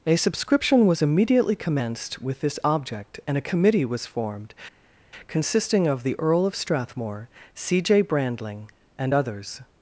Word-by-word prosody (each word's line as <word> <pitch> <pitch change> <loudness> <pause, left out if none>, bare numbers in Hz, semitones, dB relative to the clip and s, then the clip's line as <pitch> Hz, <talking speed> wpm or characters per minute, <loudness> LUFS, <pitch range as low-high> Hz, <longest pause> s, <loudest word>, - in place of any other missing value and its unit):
A 160 0 +3
subscription 250 +6 +3
was 165 -3 +2
immediately 215 - +3
commenced 135 - -4
with 130 +1 -6
this 145 -1 -2
object, 130 -9 -3
and 145 -1 -1
a 140 - -5
committee 190 -2 +4
was 120 -1 -5
formed, 105 -1 -7 0.7
consisting 195 +3 +1
of 135 -4 -1
the 130 -1 -2
Earl 165 +3 +2
of 195 - -2
Strathmore, 120 - -5 0.2
C 180 0 0
J 205 +3 +5
Brandling, 115 - -4 0.3
and 135 +1 -1
others. 115 -9 -2
145 Hz, 145 wpm, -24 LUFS, 120-180 Hz, 0.7 s, J